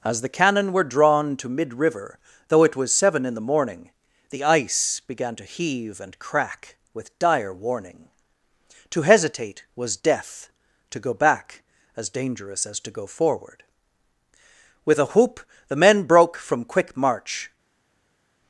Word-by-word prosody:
As 110 +1 -2
the 130 - -6
cannon 195 +1 +3
were 190 0 +3
drawn 150 0 +3
to 125 - -10
mid 130 0 -4
river, 155 +6 -3 0.3
though 160 0 +6
it 155 - +3
was 130 -2 -1
seven 195 -9 +3
in 125 - -5
the 110 - -9
morning, 145 +5 -3 0.4
the 140 +1 -8
ice 150 - +2
began 120 -2 -8
to 105 - -16
heave 120 - -7
and 95 -2 -17
crack - - -5 0.2
with 110 - -15
dire 155 - +1
warning. 95 -1 -9 0.8
To 170 - -2
hesitate 155 - +3
was 120 -5 -4
death; 95 - -3 0.4
to - - -9
go - - -5
back - - +1 0.3
as 110 -5 -7
dangerous 110 -7 -5
as 105 -1 -7
to - - -13
go - - -11
forward. 465 - -3 1.2
With 155 -1 +3
a 145 - +3
whoop 240 +4 +3 0.3
the 135 - -5
men 200 +6 +7
broke 170 0 +6
from 120 - -5
quick - - -2
march - - -3
140 Hz, 150 wpm, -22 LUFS, 115-165 Hz, 1.2 s, men